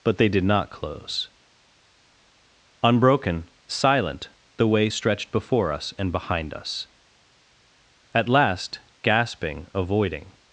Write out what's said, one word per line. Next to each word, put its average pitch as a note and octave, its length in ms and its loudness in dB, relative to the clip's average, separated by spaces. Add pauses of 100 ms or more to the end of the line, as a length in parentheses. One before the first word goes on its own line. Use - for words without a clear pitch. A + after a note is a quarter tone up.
But A2 140 2
they A2 120 4
did F#2+ 140 0
not G2 280 0
close. - 580 -10 (1500)
Unbroken, A#2 680 2 (180)
silent, A2 640 -2 (280)
the A#2 100 4
way G#2+ 220 4
stretched - 440 -2
before G#2+ 420 0
us - 260 -8
and G2 140 -2
behind E2+ 400 -4
us. - 340 -12 (1300)
At A2+ 140 2
last, A#2+ 500 0 (240)
gasping, F2+ 720 -2
avoiding F#2 580 -2 (220)